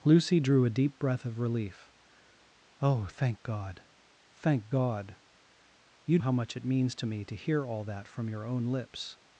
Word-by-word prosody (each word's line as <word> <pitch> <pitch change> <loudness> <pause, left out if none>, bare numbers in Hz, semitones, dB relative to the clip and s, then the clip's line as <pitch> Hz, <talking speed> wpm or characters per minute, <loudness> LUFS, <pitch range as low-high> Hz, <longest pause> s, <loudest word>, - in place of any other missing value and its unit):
Lucy 165 +3 +8
drew 135 -3 +6
a - - +4
deep 135 +5 +1
breath 130 -2 -1
of 115 -1 -5
relief. 115 -6 -3 0.9
'Oh, 135 -6 +3
thank 115 - -2
God! 100 -6 -7 0.5
Thank 130 -9 +1
God! 115 -6 -1 0.9
You 170 +3 +5
how 130 -7 +2
much 125 -1 0
it 125 - -8
means 130 -1 +2
to 120 - -3
me 105 -2 -5
to 110 - -10
hear 150 +3 -1
all 110 -2 -5
that 100 -1 -9
from 115 -2 -6
your 110 0 -7
own 120 0 -2
lips. 125 -1 -4
120 Hz, 175 wpm, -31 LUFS, 110-135 Hz, 0.9 s, Lucy